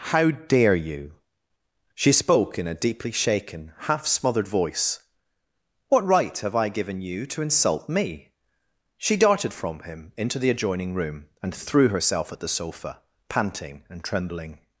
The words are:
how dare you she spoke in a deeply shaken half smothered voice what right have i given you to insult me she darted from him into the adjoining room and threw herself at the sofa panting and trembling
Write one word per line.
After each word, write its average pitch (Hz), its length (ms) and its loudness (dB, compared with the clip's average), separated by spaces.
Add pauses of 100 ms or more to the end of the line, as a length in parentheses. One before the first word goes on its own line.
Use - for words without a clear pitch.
how 160 260 4
dare 120 440 4
you 78 380 -6 (800)
she - 160 4
spoke - 460 4
in 87 100 -4
a 82 60 -4
deeply 117 380 -2
shaken 95 720 -2
half 147 260 -2
smothered 113 400 0
voice 95 520 0 (880)
what 226 160 4
right 180 340 2
have 104 160 -4
i 110 140 2
given 98 320 -4
you 92 260 -6
to - 140 -8
insult 147 460 0
me 143 420 -4 (680)
she - 200 0
darted 151 360 4
from 80 280 -6
him 80 360 -14
into 117 220 -2
the 131 100 4
adjoining 92 440 0
room 76 340 -4 (140)
and 92 120 -4
threw 139 360 2
herself 92 420 -2
at - 80 -12
the - 80 -6
sofa 80 520 -6 (300)
panting 85 600 -4
and 87 140 -12
trembling 85 560 -6 (220)